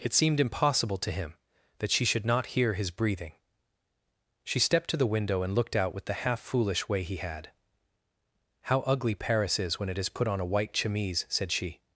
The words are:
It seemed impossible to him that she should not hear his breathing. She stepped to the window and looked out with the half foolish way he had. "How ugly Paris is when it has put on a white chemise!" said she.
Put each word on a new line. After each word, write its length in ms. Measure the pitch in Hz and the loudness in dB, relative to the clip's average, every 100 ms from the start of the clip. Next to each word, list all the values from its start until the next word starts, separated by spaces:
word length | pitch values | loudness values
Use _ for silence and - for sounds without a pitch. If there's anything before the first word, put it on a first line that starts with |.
It 120 | 120 | 2
seemed 260 | - 156 147 | 2 4 4
impossible 580 | 131 - 147 135 110 98 | 2 4 2 2 -2 -2
to 140 | - | -4
him 240 | 85 78 - _ _ _ _ | -4 -6 -10 _ _ _ _
that 140 | - | -2
she 140 | - | 0
should 200 | 120 120 | 0 0
not 220 | 107 123 - 127 | 2 0 0 0
hear 160 | 120 | 2
his 160 | 95 95 | 0 -4
breathing. 440 | - 110 92 80 _ _ _ _ _ _ _ _ _ _ _ | 0 0 0 -6 _ _ _ _ _ _ _ _ _ _ _
She 140 | - 120 | -6 0
stepped 320 | - 165 - | 2 2 2
to 80 | 151 | 0
the 80 | |
window 380 | 120 110 101 95 | 2 2 2 0
and 100 | 92 | 2
looked 220 | 101 - | 0 2
out 180 | 110 92 | 0 0
with 120 | 98 | -2
the 80 | - | -6
half 260 | 101 127 120 | -4 -2 -4
foolish 500 | - 127 104 90 - | -2 0 2 0 0
way 140 | 98 | -2
he 140 | 87 92 | 0 -6
had. 340 | 90 80 - _ _ _ _ _ _ _ _ _ _ _ | -6 -8 -12 _ _ _ _ _ _ _ _ _ _ _
"How 200 | - 131 | -2 0
ugly 320 | 131 135 120 | 2 0 0
Paris 460 | 107 - 110 98 - | -2 0 0 2 -2
is 200 | 90 - | -2 -2
when 100 | 95 | -2
it 80 | 92 | -2
has 120 | 92 | -4
put 180 | - 113 | -2 -2
on 120 | 98 | 0
a 60 | |
white 280 | 90 101 107 | 0 0 0
chemise!" 540 | - 107 104 98 87 - | -2 -2 0 0 -2 -4
said 220 | - 95 | -4 -2
she. 300 | - 90 - _ | -2 -4 -8 _